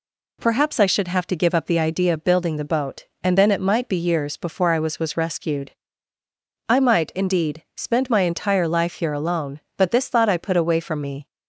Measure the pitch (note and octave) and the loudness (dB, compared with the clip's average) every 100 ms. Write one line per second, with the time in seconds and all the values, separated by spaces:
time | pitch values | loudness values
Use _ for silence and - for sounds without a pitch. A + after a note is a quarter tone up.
0 | _ _ _ _ A3+ A3+ D4+ - G3 - | _ _ _ _ -2 0 0 2 2 2
1 | F3 F#3 - E3 F3 E3 - E3 D#3+ D#3+ | -2 -2 -2 0 2 0 0 0 0 0
2 | F3+ D#3+ - F3+ E3+ D3+ D3 D#3 C#3+ - | 0 0 2 2 0 -4 -2 -2 -2 -8
3 | - _ F#3 F3+ G#3 G3+ F#3+ A3 B3+ F3 | -20 _ 0 4 4 2 0 0 0 -2
4 | F3 E3 D3 - E3 - F3 D#3+ D#3 - | 0 0 -2 -6 -8 -2 0 2 -2 -4
5 | D#3+ - E3 - E3+ C#3+ C#3+ _ _ _ | -4 -2 -4 -4 -4 -4 -6 _ _ _
6 | _ _ _ _ _ _ - B3+ C4 F#3+ | _ _ _ _ _ _ 0 2 4 2
7 | D#3 - F#3+ F#3 D#3+ - _ - - A#3 | 0 -2 0 0 0 -4 _ -14 -2 -2
8 | B3+ A3 F3+ E3+ G3+ G3 E3 E3+ E3+ - | 2 2 2 -2 0 0 2 0 -2 -2
9 | D#3+ D3 D#3+ F3 C#3+ C#3 _ - F#3 A#3+ | -4 -2 -2 -4 -6 -10 _ -2 2 2
10 | B3+ A#3 A3+ F3 - F3+ E3 E3 - D3+ | 0 0 2 0 0 0 2 0 -2 -6
11 | C#3+ C#3 - _ | -4 -8 -12 _